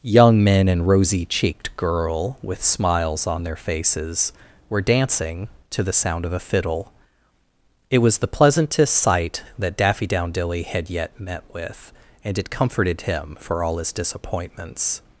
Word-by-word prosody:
Young 115 -2 +8
men 95 -1 +5
and 90 -1 +1
rosy 95 -2 +4
cheeked - - -2
girl, 85 +9 -3
with 90 0 -8
smiles 85 -3 +1
on 85 -1 -3
their 80 -2 -6
faces, 80 0 0 0.3
were 105 -1 -1
dancing 100 -6 +1 0.2
to - - -2
the - - -3
sound 85 +1 +1
of 85 - -5
a 90 - -3
fiddle. 85 -2 -3 1.0
It 130 - +5
was 115 -2 +5
the - - -2
pleasantest 150 0 +4
sight 85 -2 +2 0.2
that - - -4
Daffydowndilly 85 -1 -1
had 85 0 -5
yet 85 +4 -6
met 90 -5 -9
with, - - -11 0.3
and 100 -1 -4
it 100 - -5
comforted 110 -9 -1
him - - -5
for 85 0 -4
all 80 0 -2
his 80 -1 -4
disappointments. - - -5
90 Hz, 150 wpm, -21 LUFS, 85-105 Hz, 1.0 s, Young